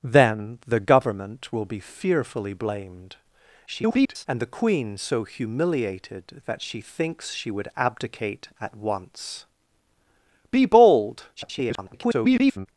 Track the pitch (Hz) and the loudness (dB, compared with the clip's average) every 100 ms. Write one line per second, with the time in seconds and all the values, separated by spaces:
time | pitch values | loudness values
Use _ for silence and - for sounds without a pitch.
0 | 131 143 120 107 104 120 - 113 98 131 | 6 6 6 2 -8 -14 -4 -2 4 4
1 | 127 101 98 113 - 113 101 104 - - | 4 -6 -10 -12 -8 -8 -6 -10 -12 -6
2 | 190 170 120 120 101 98 110 104 98 90 | -2 -2 -2 -8 -8 -6 -6 -6 -10 -18
3 | 92 - _ _ _ _ - - 220 240 | -20 -20 _ _ _ _ -18 -4 -2 2
4 | 269 - - 123 113 - 226 180 110 101 | 0 -2 -8 -6 -6 -2 0 0 -2 -8
5 | - 120 104 - 113 120 175 156 107 92 | -4 -4 -4 -8 -6 -2 -2 -2 -4 -6
6 | - 95 - 135 - 110 - 113 - - | -12 -16 -16 -16 -10 -10 -10 -12 -14 -6
7 | 160 160 - - 120 101 - - 123 120 | -6 -6 -12 -10 -8 -8 -8 -2 -2 -2
8 | 117 - 107 101 - _ 110 104 107 101 | -10 -6 -8 -8 -16 _ -14 -6 -4 -4
9 | 92 - - - _ _ _ _ _ _ | -8 -18 -16 -16 _ _ _ _ _ _
10 | _ _ _ _ _ 262 262 226 233 135 | _ _ _ _ _ 0 6 8 10 8
11 | 104 - - - - - 120 - 95 - | 2 -10 -20 -20 -14 -6 -4 -4 -10 -4
12 | 240 143 113 254 269 101 95 | 0 2 4 4 2 0 -12